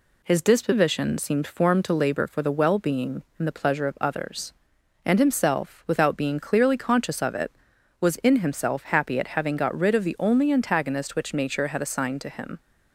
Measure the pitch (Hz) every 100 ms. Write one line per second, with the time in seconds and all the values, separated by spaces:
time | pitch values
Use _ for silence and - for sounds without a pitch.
0 | _ _ - 175 - 240 - 247 160 -
1 | 139 156 - 147 147 - 175 185 185 160
2 | 143 143 147 - 147 143 151 202 151 135
3 | 131 139 - _ 160 - 143 139 143 -
4 | 143 - - - - _ _ _ _ _
5 | - 196 285 - 160 135 - - - 160
6 | 151 - 147 147 - 214 254 262 - 247
7 | 240 - 127 110 - _ _ _ _ _
8 | 175 160 247 269 165 - 123 135 - 156
9 | - 127 - - 156 147 139 156 185 220
10 | 175 - 202 247 294 277 - 170 143 139
11 | - - - 147 135 - 143 143 147 -
12 | 131 139 151 - - - _ _ _